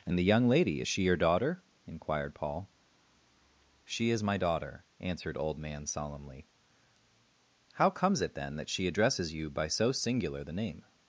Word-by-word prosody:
"And 90 Hz, -, 0 dB
the 90 Hz, -, +3 dB
young 110 Hz, +6 st, +6 dB
lady, 160 Hz, +9 st, +4 dB
is -, -, -4 dB
she 95 Hz, -, +1 dB
your 90 Hz, -1 st, +4 dB
daughter?" 90 Hz, -, +2 dB, 0.2 s
inquired 75 Hz, -3 st, -4 dB
Paul. 80 Hz, +6 st, -6 dB, 1.2 s
"She 115 Hz, 0 st, 0 dB
is 115 Hz, -2 st, +1 dB
my 100 Hz, -1 st, +1 dB
daughter," 85 Hz, -4 st, -2 dB, 0.2 s
answered 90 Hz, -3 st, -5 dB
old 80 Hz, 0 st, -3 dB
man 75 Hz, -1 st, -9 dB
solemnly. 70 Hz, -2 st, -7 dB, 1.3 s
"How 180 Hz, +4 st, +5 dB
comes 190 Hz, -1 st, +2 dB
it, -, -, -2 dB
then, 70 Hz, +1 st, -6 dB
that 75 Hz, -, -7 dB
she 95 Hz, -2 st, 0 dB
addresses 95 Hz, -, +2 dB
you 80 Hz, -1 st, -6 dB
by 75 Hz, +2 st, -2 dB
so 110 Hz, +9 st, +3 dB
singular 115 Hz, -, -1 dB
the 75 Hz, -, -12 dB
name?" 105 Hz, +6 st, -5 dB
90 Hz, 170 wpm, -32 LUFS, 75-115 Hz, 1.3 s, young